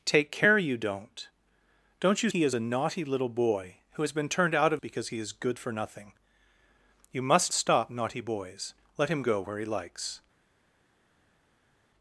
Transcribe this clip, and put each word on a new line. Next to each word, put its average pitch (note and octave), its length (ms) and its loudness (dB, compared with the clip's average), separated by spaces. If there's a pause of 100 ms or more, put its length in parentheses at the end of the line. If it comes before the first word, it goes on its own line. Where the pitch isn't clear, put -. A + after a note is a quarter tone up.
"Take D3 260 4
care G#3+ 260 4
you D3 200 0
don't. G2+ 520 -8 (680)
Don't G3 240 2
you A#3 60 0
he F3 160 2
is B2+ 120 2
a B2 60 0
naughty C3 440 -2
little C3 260 -2
boy, G#2+ 480 0 (160)
who D#3 100 -4
has D3 80 -2
been D3 180 -4
turned E3+ 260 2
out D#3 180 4
of C#3+ 60 -2
because A#2+ 320 -8
he A#2 120 -6
is G#2+ 120 -8
good B2 260 -2
for B2 140 -6
nothing? G#2 420 -8 (960)
You C3 100 -4
must D3 300 4
stop C3+ 380 2
naughty A#2+ 300 -4
boys; G2+ 540 -6 (240)
let D3+ 120 0
him D3+ 120 -2
go A2 200 2
where G#2 160 -6
he G#2+ 80 -4
likes." - 560 -8 (1800)